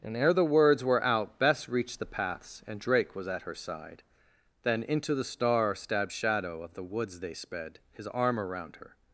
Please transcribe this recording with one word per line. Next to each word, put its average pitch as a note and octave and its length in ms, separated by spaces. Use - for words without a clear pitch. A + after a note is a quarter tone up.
And A2 160
ere D3 160
the F3 120
words D3 380
were B2+ 200
out A2+ 340
Bess C#3 320
reached B2 300
the - 60
paths, - 600
and G#2+ 140
Drake A#2+ 360
was F#2+ 120
at F#2 160
her E2 120
side. D#2+ 480
Then A2+ 200
into D3+ 320
the C3+ 80
star A#2 520
stabbed G2+ 380
shadow F2+ 520
of E2+ 100
the F#2+ 100
woods F#2+ 360
They E2+ 140
sped, D#2+ 460
his G#2 160
arm B2 320
around F2+ 380
her. - 180